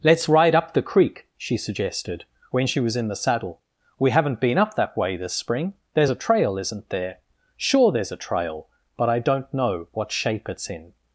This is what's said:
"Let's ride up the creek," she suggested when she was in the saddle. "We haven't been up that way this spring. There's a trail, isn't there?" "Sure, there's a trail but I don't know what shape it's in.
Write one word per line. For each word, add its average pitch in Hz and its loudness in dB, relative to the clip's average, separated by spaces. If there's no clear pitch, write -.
"Let's 160 4
ride 156 6
up - 0
the 135 4
creek," - 2
she - -4
suggested 92 -6
when 131 0
she 135 -2
was 117 0
in 113 -2
the 101 -4
saddle. 110 -2
"We 131 4
haven't 127 2
been 127 2
up 214 0
that 107 -2
way 95 0
this 90 -6
spring. 156 -4
There's 147 4
a 127 0
trail, 143 0
isn't 98 -8
there?" 92 -6
"Sure, 254 2
there's 113 -2
a - -8
trail 85 -4
but 117 0
I 120 0
don't 135 -2
know 104 -2
what 107 -6
shape - -4
it's - -10
in. 85 -12